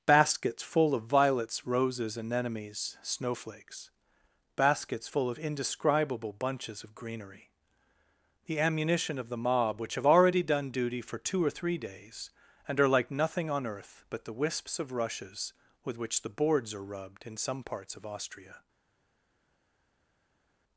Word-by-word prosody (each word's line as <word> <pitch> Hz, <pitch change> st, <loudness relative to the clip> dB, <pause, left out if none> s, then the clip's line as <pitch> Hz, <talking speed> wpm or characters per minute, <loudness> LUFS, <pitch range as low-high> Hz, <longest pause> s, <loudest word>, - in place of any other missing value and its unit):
Baskets 150 Hz, -4 st, +6 dB
full 160 Hz, -3 st, +4 dB
of 115 Hz, -, -4 dB
violets, 135 Hz, -2 st, +3 dB
roses, 125 Hz, -3 st, 0 dB
anemones, 115 Hz, -2 st, -4 dB
snowflakes 110 Hz, -4 st, -6 dB, 0.7 s
baskets 135 Hz, -4 st, +2 dB
full 135 Hz, -4 st, -1 dB
of 120 Hz, -, -5 dB
indescribable 145 Hz, -5 st, 0 dB
bunches 115 Hz, -1 st, -5 dB
of 110 Hz, 0 st, -19 dB
greenery 110 Hz, -5 st, -11 dB, 1.0 s
the 160 Hz, -, -3 dB
ammunition 160 Hz, -1 st, +2 dB
of 125 Hz, -2 st, -6 dB
the 120 Hz, -, -5 dB
mob 120 Hz, -2 st, +1 dB
which 115 Hz, -1 st, -5 dB
have -, -, -2 dB
already 180 Hz, +4 st, +8 dB
done 145 Hz, -4 st, 0 dB
duty 125 Hz, -1 st, -2 dB
for -, -, -8 dB
two 185 Hz, -2 st, 0 dB
or 145 Hz, -, +3 dB
three 175 Hz, +2 st, -2 dB
days 100 Hz, -, -10 dB, 0.4 s
and 140 Hz, 0 st, 0 dB
are 140 Hz, -, +8 dB
like 130 Hz, 0 st, +4 dB
nothing 160 Hz, +3 st, -1 dB
on 140 Hz, -3 st, -1 dB
earth 100 Hz, -3 st, -10 dB
but -, -, -8 dB
the -, -, -9 dB
wisps 150 Hz, +8 st, -2 dB
of 160 Hz, -6 st, -5 dB
rushes 115 Hz, -3 st, -4 dB, 0.3 s
with 120 Hz, -2 st, -6 dB
which 115 Hz, -1 st, 0 dB
the -, -, -7 dB
boards 145 Hz, -2 st, +1 dB
are 100 Hz, -2 st, -9 dB
rubbed 95 Hz, 0 st, -12 dB
in 110 Hz, -1 st, -11 dB
some 130 Hz, +4 st, -3 dB
parts 95 Hz, -4 st, -8 dB
of -, -, -14 dB
Austria. 105 Hz, -1 st, -10 dB
125 Hz, 145 wpm, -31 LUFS, 110-150 Hz, 1.0 s, already